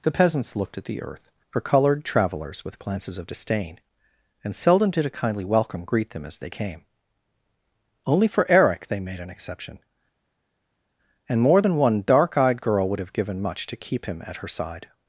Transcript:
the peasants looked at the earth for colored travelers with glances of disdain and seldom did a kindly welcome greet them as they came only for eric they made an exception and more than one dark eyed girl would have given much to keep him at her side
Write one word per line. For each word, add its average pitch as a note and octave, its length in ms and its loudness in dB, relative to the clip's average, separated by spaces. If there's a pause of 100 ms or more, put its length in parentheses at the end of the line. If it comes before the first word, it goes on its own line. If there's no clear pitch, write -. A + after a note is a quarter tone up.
the D#3 80 2
peasants E3 440 2
looked G2 220 -4
at G2 80 -12
the - 160 -6
earth - 280 -12 (200)
for - 120 -2
colored C#3+ 420 4
travelers D#2 640 -2
with - 140 -10
glances G2 380 -6
of F2 100 -10
disdain F2+ 520 -4 (640)
and G#2 120 -6
seldom F#3+ 360 4
did D#3+ 140 0
a C#3 40 -4
kindly G#2 360 -4
welcome G2+ 400 0
greet A2 240 0
them D2+ 160 -10
as D2 140 -12
they D2+ 100 -10
came F2+ 360 -8 (1200)
only F#3 220 4
for - 220 0
eric D3 380 4
they G2+ 120 -4
made F#2 200 -8
an F2 100 -10
exception F2+ 500 -12 (1500)
and A#2 120 2
more E3 200 6
than G3 160 2
one A#2 260 2
dark C#3+ 340 4
eyed B2+ 240 2
girl G2 300 0
would G2+ 100 -2
have F2+ 140 -10
given G2 280 -4
much F#2 260 -6
to - 80 -8
keep - 300 -8
him E2+ 200 -8
at F2+ 120 -12
her G2 100 -10
side E2 400 -6 (220)